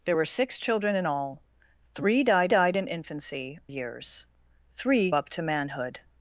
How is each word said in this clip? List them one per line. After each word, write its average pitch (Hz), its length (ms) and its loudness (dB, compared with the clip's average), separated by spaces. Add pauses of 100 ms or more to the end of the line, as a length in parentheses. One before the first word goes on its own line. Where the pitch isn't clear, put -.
There 175 140 2
were 160 80 2
six 254 340 0
children 208 380 0
in 180 100 0
all. 139 360 -4 (520)
Three 220 300 2
died 190 300 4
died 185 300 4
in 190 100 -2
infancy 147 800 -8
years. 123 580 -6 (460)
Three 220 440 2
up 143 160 0
to - 120 -4
manhood. 143 580 -4 (200)